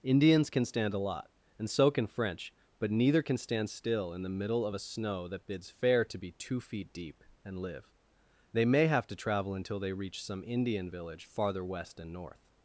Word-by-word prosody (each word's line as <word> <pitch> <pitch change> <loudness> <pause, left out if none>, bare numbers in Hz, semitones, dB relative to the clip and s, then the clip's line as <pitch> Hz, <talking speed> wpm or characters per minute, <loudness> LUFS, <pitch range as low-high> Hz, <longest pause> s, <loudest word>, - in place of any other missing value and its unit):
Indians 150 +3 +7
can 130 -4 +2
stand 110 -3 -1
a 100 - -1
lot, 100 0 -4 0.3
and 110 0 -4
so 140 +6 +6
can 130 -6 0
French, 105 -5 -4 0.3
but 110 - -1
neither 130 +9 +6
can 135 -3 0
stand 110 -3 -2
still 105 -7 -2
in 90 +1 -7
the 95 - -5
middle 100 +5 -1
of 105 -1 -3
a 100 - -4
snow 100 -4 -5
that 95 -1 -9
bids 95 -2 -8
fair 125 -2 +4
to - - -10
be 90 -3 -10
two 125 +8 -5
feet 105 -4 -9
deep 85 -4 -12 0.2
and 95 -1 -10
live. 90 -1 -9 0.6
They 115 0 +4
may 145 +6 +7
have 150 - +3
to 100 - -9
travel 100 0 -1
until 100 +2 -5
they 95 -1 -3
reach 95 -2 -7
some 95 -2 -7
Indian 115 -7 -1
village 85 -1 -11
farther 100 -4 -2
west 90 -2 -8
and 80 0 -12
north." 90 -1 -13
105 Hz, 215 wpm, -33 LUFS, 95-120 Hz, 0.6 s, Indians